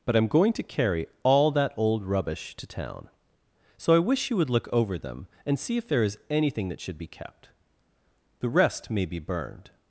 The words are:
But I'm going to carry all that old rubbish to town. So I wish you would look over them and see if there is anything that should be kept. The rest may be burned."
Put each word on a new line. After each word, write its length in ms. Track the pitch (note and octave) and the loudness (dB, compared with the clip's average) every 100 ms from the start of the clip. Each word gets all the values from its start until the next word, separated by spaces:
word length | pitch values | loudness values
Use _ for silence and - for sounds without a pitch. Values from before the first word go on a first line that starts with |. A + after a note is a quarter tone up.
But 100 | - | 2
I'm 120 | A2+ A2 | 2 4
going 260 | D#3 G#3+ | 4 4
to 100 | - | 0
carry 440 | - - A2+ E2+ E2 _ | -6 -2 0 0 -4 _
all 280 | C3 C#3 D3+ | 2 4 4
that 220 | C#3+ C#3 - | 2 -2 0
old 280 | A2 A2 | 0 0
rubbish 500 | F#2+ G2 D#2+ D#2 - | 0 -2 -2 -6 -10
to 120 | - - | -16 -12
town. 420 | - C2 G1+ G1+ _ _ _ _ _ _ _ | -8 -8 -10 -16 _ _ _ _ _ _ _
So 180 | - | 2
I 40 | E3 | 4
wish 300 | F#3 C4 - | 4 -2 0
you 80 | G#3+ | 0
would 120 | C#3 | 2
look 180 | A#2+ - | 0 2
over 260 | A#2+ G#2+ F2 | 0 0 -4
them 300 | C2 A#1+ F#2 _ | -8 -12 -14 _
and 140 | - C#3 | -4 -4
see 180 | - A#3 | -2 -4
if 100 | - | 0
there 160 | C3+ | 0
is 160 | G#2+ G2+ _ | 0 -2 _
anything 400 | D3+ D3+ A#2 F#2 | 0 0 -2 -6
that 100 | D#2 | -6
should 180 | - D#2+ | -8 -10
be 100 | E2+ | -12
kept. 420 | - - _ - _ _ _ _ _ _ _ _ _ | -12 -16 _ -20 _ _ _ _ _ _ _ _ _
The 100 | B2 | 0
rest 400 | D3 D#3+ - - | 2 2 0 -4
may 160 | G#2+ | -2
be 140 | F2 E2+ | -2 -4
burned." 520 | D2+ F2 B1 G#1+ - _ _ | -6 -6 -6 -12 -20 _ _